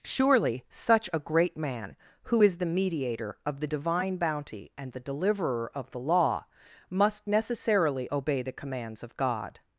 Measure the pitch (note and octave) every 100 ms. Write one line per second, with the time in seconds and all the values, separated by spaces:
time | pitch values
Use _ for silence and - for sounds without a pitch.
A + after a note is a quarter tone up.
0 | - - C4+ C4 C#3+ A#2+ _ - - A3+
1 | - D#3 - D#3+ F3 - D3+ A#2+ G#2 -
2 | - _ - A#3 G#3 F3 F3 F3 F#3+ D#3+
3 | B2+ A2+ G#2+ - - C#3 D3 D3 D#3 E3+
4 | F#3+ F#3 E3 D3+ D3 G#2 E2 - C3+ B2+
5 | B2+ C#3 F#3+ G3+ D#3 A#2+ A#2 C#3+ B2+ B2
6 | C3 F3+ C#3+ G2 - _ - - _ F#3
7 | G#3 - - G#3 - - - G#3 D#3+ C3
8 | B2+ C#3+ C3+ C#3 B2+ - C#3 C3 A2+ A2
9 | A#2 - C3+ A2+ G#2+ - _